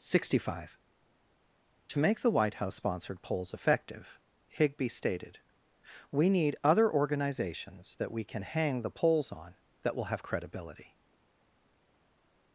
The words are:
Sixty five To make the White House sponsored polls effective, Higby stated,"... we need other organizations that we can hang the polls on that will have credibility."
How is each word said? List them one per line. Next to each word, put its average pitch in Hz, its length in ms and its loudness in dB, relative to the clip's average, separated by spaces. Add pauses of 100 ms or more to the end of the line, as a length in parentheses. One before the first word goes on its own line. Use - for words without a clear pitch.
Sixty - 420 2
five 87 340 -8 (1080)
To - 100 -2
make 180 220 2
the 240 100 2
White 110 240 2
House 98 200 -2
sponsored 92 460 -4
polls 92 320 -4
effective, - 640 -2 (300)
Higby 139 400 0
stated,"... - 520 -4 (720)
we 156 180 4
need 165 340 2
other 190 260 6
organizations 139 1040 -2
that 101 140 -4
we 110 140 -4
can 107 180 -6
hang 143 380 -2
the 110 100 -2
polls 165 400 2
on 85 260 -12 (260)
that 98 140 0
will 113 100 -4
have 98 160 -4
credibility." 85 760 -8 (1600)